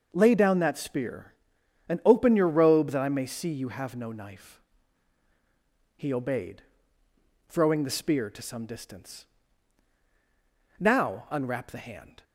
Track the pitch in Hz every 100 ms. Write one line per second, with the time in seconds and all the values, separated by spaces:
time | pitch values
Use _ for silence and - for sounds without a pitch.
0 | _ 175 220 214 196 185 160 135 - 151
1 | 117 92 - _ _ _ _ _ - 170
2 | 190 233 254 220 175 156 160 156 147 135
3 | 139 139 131 - 175 143 127 110 131 123
4 | 113 110 101 101 - - _ _ _ _
5 | _ _ _ _ _ _ _ _ _ _
6 | 147 123 123 127 90 98 _ _ _ _
7 | _ _ _ _ _ 170 156 156 135 -
8 | - 143 104 - - 120 113 113 - 95
9 | - - _ _ _ _ _ _ _ _
10 | _ _ _ _ _ _ _ _ 196 254
11 | 131 98 - 147 127 120 - 123 120 92
12 | - - _